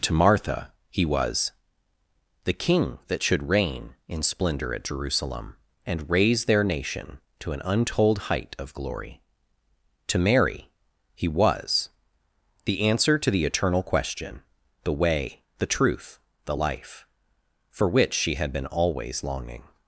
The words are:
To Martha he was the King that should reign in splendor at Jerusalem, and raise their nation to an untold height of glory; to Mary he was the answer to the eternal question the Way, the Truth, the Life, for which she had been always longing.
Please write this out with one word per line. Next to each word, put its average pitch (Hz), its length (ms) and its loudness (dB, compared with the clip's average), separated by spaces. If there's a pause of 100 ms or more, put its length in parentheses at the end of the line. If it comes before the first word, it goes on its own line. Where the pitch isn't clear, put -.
To - 100 0
Martha 80 580 4 (180)
he 90 160 0
was 65 460 -2 (920)
the 92 80 0
King 165 440 0 (100)
that 87 140 -4
should 71 280 0
reign 71 440 0 (140)
in 80 160 -4
splendor 69 500 -2
at 53 100 -8
Jerusalem, 67 760 -6 (280)
and 78 240 -6
raise 104 360 4
their 104 180 4
nation 87 560 -4 (180)
to - 140 -6
an 71 120 -4
untold 107 540 2 (160)
height - 240 -4
of 69 160 -10
glory; 60 480 -8 (840)
to - 100 0
Mary 92 540 2 (420)
he - 140 -4
was 82 640 0 (760)
the 98 160 -2
answer 110 380 2
to - 100 0
the 92 160 2
eternal 90 380 2
question - 580 -4 (440)
the 85 80 0
Way, 73 500 -2 (160)
the - 100 -2
Truth, - 480 0 (280)
the 73 100 -2
Life, 71 520 -4 (640)
for 98 200 0
which 107 240 2
she - 220 -2
had 71 180 -2
been 67 140 -4
always 73 580 -2
longing. 64 400 -6 (240)